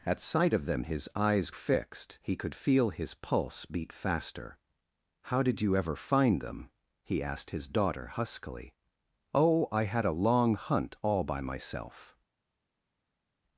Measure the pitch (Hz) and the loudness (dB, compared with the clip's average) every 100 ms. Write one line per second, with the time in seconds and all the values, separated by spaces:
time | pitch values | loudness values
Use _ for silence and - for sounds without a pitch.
0 | - 92 - 156 170 98 73 69 73 80 | 0 -2 0 2 4 2 0 -2 0 -4
1 | - 101 104 104 82 - - 135 - - | -4 0 4 4 2 -4 0 0 0 -14
2 | - - - 92 85 - - 135 117 85 | -16 -10 -4 -2 -4 -4 2 4 2 0
3 | 78 - - 117 67 - - 82 - - | -6 -6 -2 0 0 -8 -6 -6 -6 -6
4 | 98 82 - - 57 - _ _ _ _ | -2 -2 -2 -10 -12 -16 _ _ _ _
5 | _ _ - 127 127 - 104 95 82 73 | _ _ -2 2 2 2 2 2 2 -4
6 | - 135 135 80 58 58 64 _ _ _ | 2 4 6 4 0 -10 -14 _ _ _
7 | _ 82 71 69 - 82 69 110 95 73 | _ -2 -2 -6 -6 -8 -4 0 0 -2
8 | 62 - 117 - - 60 62 _ _ _ | -8 -6 -4 -6 -8 -12 -14 _ _ _
9 | _ _ _ 139 165 165 - 107 107 117 | _ _ _ 2 4 4 2 0 0 0
10 | 104 80 104 123 120 104 - 131 64 - | 0 2 4 4 4 2 0 -2 -2 -4
11 | 104 101 73 69 65 65 - 65 57 - | -2 0 0 -2 -4 -6 -6 -8 -10 -16
12 | - _ _ _ _ _ _ _ _ _ | -20 _ _ _ _ _ _ _ _ _
13 | _ _ _ _ _ | _ _ _ _ _